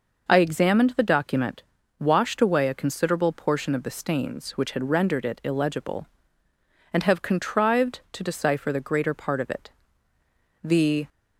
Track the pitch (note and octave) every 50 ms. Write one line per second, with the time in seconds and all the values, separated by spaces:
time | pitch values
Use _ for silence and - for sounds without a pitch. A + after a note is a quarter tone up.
0 | _ _ _ _ _ - F#3 F#3 F3 D#3+ D#3 - F3+ F3+ G3+ A3 B3 B3+ B3 -
1 | A#3 G3+ E3 C#3+ C#3+ - - C3 B2+ A2+ - - _ _ _ _ _ _ _ _
2 | C#3+ D3 D3+ F3+ A#3 - - - B3 G3 F3 D3+ C#3 C3 B2+ - - C#3+ - -
3 | - E3 F3 E3+ F3 E3+ D#3+ - - - D3+ D3 - - C#3 B2+ C3 A#2 - -
4 | - - D#3+ C#3 - C#2 - - - - - - C3+ - - C3 C3 C3+ D3+ E3
5 | F#3 F#3 D#3+ C3 - A#2+ A#2 - - C#3+ C3+ C#3 C#3+ D3+ D3+ C3+ - - - -
6 | - _ _ _ _ _ _ _ _ _ _ _ _ _ _ _ _ _ - E3+
7 | - G#3 F#3+ F3 - - G3 F3 - - - G#3+ G#3+ A3 A#3 B3 B3+ B3 - -
8 | _ _ - - F#3 F3 - - - D3+ C#3+ C#3+ - D3+ C#3 C#3 C3 - D#3 D3+
9 | D3+ D#3 D3 - - - C#3+ C3 B2 - - - _ - _ _ _ _ _ _
10 | _ _ _ _ _ _ _ _ _ _ _ _ - D#3 E3+ E3+ D#3 D3+ D3+ D3+
11 | D3 _ _ _ _ _ _